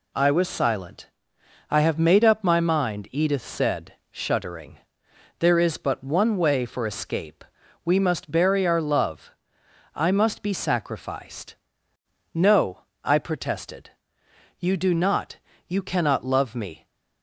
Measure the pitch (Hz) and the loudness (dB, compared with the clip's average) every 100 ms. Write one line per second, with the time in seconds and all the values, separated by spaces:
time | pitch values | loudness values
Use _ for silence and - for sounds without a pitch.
0 | _ - 139 151 180 - 131 107 90 - | _ 0 2 2 0 0 0 0 -6 -14
1 | - _ _ _ _ - _ 151 156 156 | -20 _ _ _ _ -20 _ 2 2 2
2 | 165 196 226 214 185 170 170 160 123 104 | 4 6 4 2 2 2 2 0 0 -4
3 | 98 139 156 143 - - 123 87 85 - | -6 -2 -2 -2 -6 -2 -2 -2 -8 -20
4 | _ - - 117 95 85 73 - _ _ | _ -12 -2 -2 -2 -12 -14 -20 _ _
5 | _ _ - _ 170 170 170 - 143 - | _ _ -20 _ 2 4 2 0 -2 -2
6 | 135 160 226 202 160 135 120 - 110 - | -2 0 0 2 0 0 -2 -4 -4 -6
7 | - 110 80 _ - _ _ _ - 190 | -6 -6 -6 _ -20 _ _ _ 0 2
8 | 190 175 - 160 185 196 180 170 151 143 | 2 0 -2 0 2 2 0 0 0 0
9 | 98 78 - _ _ _ _ _ _ - | 0 -4 -18 _ _ _ _ _ _ -2
10 | 165 196 220 - 208 196 - 120 - 110 | 0 2 0 -2 -6 -4 -2 -2 -2 -10
11 | - 85 - - - - _ _ _ _ | -8 -10 -12 -16 -16 -20 _ _ _ _
12 | _ _ _ 165 190 202 104 92 _ _ | _ _ _ 0 4 4 2 -4 _ _
13 | - 147 - 151 - 104 - 69 - _ | 0 0 0 -6 -4 -6 -8 -16 -18 _
14 | _ _ _ _ _ _ 175 185 185 170 | _ _ _ _ _ _ -2 0 0 2
15 | 185 151 82 - _ _ _ 185 185 185 | 2 0 -4 -20 _ _ _ -6 -2 0
16 | 160 135 127 131 131 117 98 78 _ _ | 2 0 2 0 0 -4 -6 -10 _ _
17 | _ _ | _ _